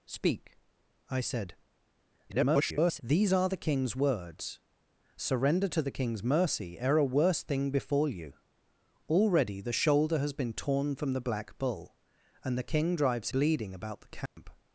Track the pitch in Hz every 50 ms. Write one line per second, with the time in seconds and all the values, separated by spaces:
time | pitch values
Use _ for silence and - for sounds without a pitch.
0 | _ - - - - 180 120 - _ - - _ _ _ _ _ _ _ _ _
1 | _ _ 131 131 123 - - 117 101 90 - - _ _ _ _ _ _ _ _
2 | _ _ _ _ _ - - - 127 135 156 170 - - 160 147 165 175 - -
3 | - 113 143 185 214 190 185 185 185 185 185 - - 160 143 135 131 123 - 131
4 | 139 143 123 95 87 85 82 - - - - - _ _ _ _ _ _ _ _
5 | _ _ _ - - - 135 120 127 143 160 185 190 180 - 170 135 135 - -
6 | 131 117 117 104 92 120 139 165 185 156 - - 104 85 85 - 123 131 147 156
7 | 147 131 123 143 156 185 165 - - - 143 135 139 139 131 139 - - 143 139
8 | 156 147 107 87 80 73 - _ _ _ _ _ _ _ _ _ _ _ _ _
9 | _ - 156 185 220 214 180 160 123 101 98 98 98 120 117 - - 156 147 147
10 | 156 151 165 143 139 147 143 - 127 117 110 - - 143 139 139 143 147 143 -
11 | 151 139 131 131 123 123 110 107 104 - - - 135 127 107 85 87 - _ _
12 | _ _ _ _ _ _ _ _ - 131 123 123 123 - - 151 156 170 180 147
13 | 147 131 120 120 - - - 131 143 156 160 131 110 95 92 90 101 110 107 _
14 | - - - - - - _ 80 78 - - _ _ _